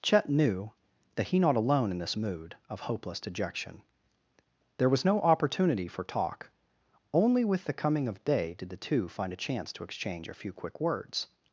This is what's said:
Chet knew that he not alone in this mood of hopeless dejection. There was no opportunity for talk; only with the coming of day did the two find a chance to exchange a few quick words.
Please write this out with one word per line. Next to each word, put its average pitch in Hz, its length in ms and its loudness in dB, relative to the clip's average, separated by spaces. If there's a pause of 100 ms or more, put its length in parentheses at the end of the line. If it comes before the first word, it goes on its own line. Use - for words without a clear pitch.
Chet - 280 4
knew 113 420 2 (440)
that 107 120 0
he 185 120 2
not 160 160 6
alone 117 360 2
in 90 80 -2
this 85 180 -4
mood 90 400 -4 (140)
of 104 120 -10
hopeless 98 380 -6
dejection. 90 640 -6 (960)
There 127 120 4
was 127 160 2
no 202 160 4
opportunity 156 680 2
for 87 180 -8
talk; - 460 -4 (640)
only 240 300 4
with 196 220 0
the 143 80 -2
coming 151 340 2
of 101 160 -6
day 90 320 0
did 92 140 -10
the 92 80 -8
two 110 320 0
find 92 240 -4
a 90 40 -8
chance - 360 -6
to - 100 -10
exchange 87 460 -8
a - 60 -12
few - 180 -10
quick - 260 -10
words. - 480 -4 (260)